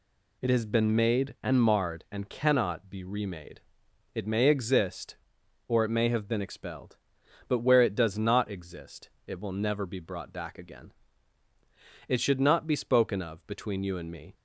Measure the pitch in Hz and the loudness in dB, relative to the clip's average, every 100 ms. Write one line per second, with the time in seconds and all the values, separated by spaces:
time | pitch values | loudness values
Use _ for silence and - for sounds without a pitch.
0 | _ _ _ _ 127 127 110 110 110 110 | _ _ _ _ 0 0 2 2 4 4
1 | 117 123 135 - - 127 117 104 90 82 | 4 2 -2 -4 2 4 6 4 2 -6
2 | - 101 101 - 151 143 95 82 95 95 | -10 -10 -8 -2 2 2 0 -4 -8 -10
3 | 90 101 101 85 71 - _ _ _ _ | -6 -4 -4 -6 -12 -18 _ _ _ _
4 | _ 117 101 110 131 147 113 127 95 - | _ -6 -2 2 4 2 2 2 2 -6
5 | - - _ _ _ _ - 117 110 117 | -16 -18 _ _ _ _ 0 2 2 2
6 | 117 117 101 110 98 - 92 82 - - | 2 0 -2 -4 -4 -8 -10 -10 -14 -20
7 | _ _ _ - - 123 120 127 120 101 | _ _ _ -20 -2 0 6 6 6 2
8 | 113 98 110 123 - 98 85 82 69 - | 0 2 2 2 0 -8 -12 -14 -14 -18
9 | - _ - 92 101 95 104 101 95 95 | -20 _ -10 -8 -4 -2 -2 -2 -4 -6
10 | 82 90 71 90 82 - 87 65 85 _ | -8 -10 -8 -10 -10 -12 -16 -16 -18 _
11 | _ _ _ _ _ _ _ _ - - | _ _ _ _ _ _ _ _ -20 -20
12 | - 127 - 135 139 160 156 147 - 123 | -4 -2 2 2 4 2 0 -4 2 2
13 | 113 98 82 82 - 104 110 98 98 92 | 2 -2 -6 -10 -12 -8 -4 -2 -2 -4
14 | 82 80 82 - | -6 -10 -14 -20